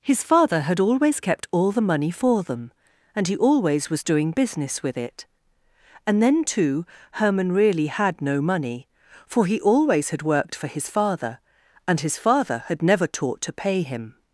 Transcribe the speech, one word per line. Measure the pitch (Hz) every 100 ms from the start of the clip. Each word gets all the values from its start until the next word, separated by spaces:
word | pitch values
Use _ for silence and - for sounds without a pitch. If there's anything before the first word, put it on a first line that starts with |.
His | - 262
father | - 330 320 160
had | 139 180
always | 196 254 294 285
kept | - 165 -
all | 170 196
the | 214
money | 208 151 151
for | 170 254 226
them | 170 120 117 _ _ _ _
and | 214 180
he | 202
always | 247 294 175 147 -
was | 156
doing | - 151 156
business | 165 254 - 139 -
with | 139 127
it. | 120 - - _ _ _ _ _ _ - -
And | 208
then | 240 311
too | 302 - 151 139 175 - -
Herman | - 214 196 185
really | 185 214 175 151
had | - 202 170
no | 139 143
money, | 156 185 131 120 - _ _ - _
for | 247
he | 180 220
always | 202 254 302 165 -
had | 151
worked | 156 147 -
for | - 143
his | 151 -
father, | 208 208 175 117 117 _ _ _ _ -
and | 175
his | 151 -
father | 226 277 - - -
had | 160
never | 165 196 170
taught | - 135 -
to | -
pay | - 196 190
him. | 139 120 110 _ _